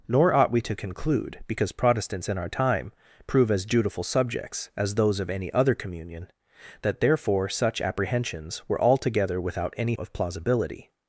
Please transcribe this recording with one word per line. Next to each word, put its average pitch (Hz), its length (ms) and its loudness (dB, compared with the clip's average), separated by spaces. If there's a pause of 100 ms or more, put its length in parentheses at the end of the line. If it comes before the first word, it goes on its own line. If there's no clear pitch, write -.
Nor 151 260 4
ought 139 180 4
we 120 100 4
to 110 140 -4
conclude, 104 720 -2
because 107 240 0
Protestants 113 560 0
in 98 100 -2
our 87 120 -4
time 110 420 -2 (360)
prove 123 240 4
as 98 140 2
dutiful 104 380 0
subjects - 720 -4
as 104 200 -2
those 107 240 2
of 92 100 -4
any 95 240 -4
other 131 220 4
communion, 85 520 -10 (540)
that - 200 -2
therefore 107 480 2
such - 320 -2
apprehensions 92 880 -4
were - 140 -2
altogether 107 580 2
without 87 380 -4
any 117 200 -2
of - 140 -10
plausibility. 87 760 -2 (200)